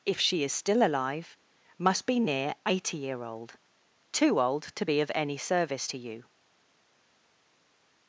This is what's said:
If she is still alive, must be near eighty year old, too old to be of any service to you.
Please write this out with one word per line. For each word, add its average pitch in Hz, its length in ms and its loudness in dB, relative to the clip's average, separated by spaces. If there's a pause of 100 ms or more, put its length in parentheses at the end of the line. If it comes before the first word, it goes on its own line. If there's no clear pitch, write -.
If 196 140 -2
she 165 240 0
is 139 80 -2
still 214 340 2
alive, 143 520 -2 (400)
must 185 280 2
be 247 140 2
near 143 360 0 (120)
eighty 185 300 -2
year 135 260 -6
old, 113 340 -12 (540)
too 262 280 4
old 131 240 2 (120)
to 208 100 -4
be 151 180 2
of 147 120 -2
any 143 240 -2
service 151 500 -2
to 139 100 -8
you. 120 280 -10 (1800)